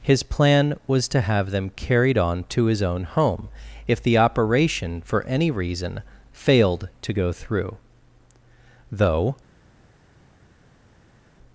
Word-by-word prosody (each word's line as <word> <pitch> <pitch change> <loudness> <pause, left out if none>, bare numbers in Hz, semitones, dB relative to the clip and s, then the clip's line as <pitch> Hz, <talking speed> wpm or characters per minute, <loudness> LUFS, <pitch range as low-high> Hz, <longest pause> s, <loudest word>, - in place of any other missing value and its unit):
His 135 -3 +3
plan 145 0 +3
was 130 -2 +1
to 140 - +2
have 100 -4 -1
them 95 -1 -3
carried 125 0 +2
on 85 -2 0
to 120 - +1
his 110 -2 +1
own 90 -1 -2
home 85 - -1 0.4
if 120 -2 0
the 120 -2 +3
operation 115 - +2
for 105 +4 -2
any 150 +6 0
reason 90 - -6 0.3
failed 100 -8 +2
to 110 - -4
go 95 -5 -2
through. - - -5 1.1
Though 105 - 0
110 Hz, 120 wpm, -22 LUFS, 90-130 Hz, 1.1 s, His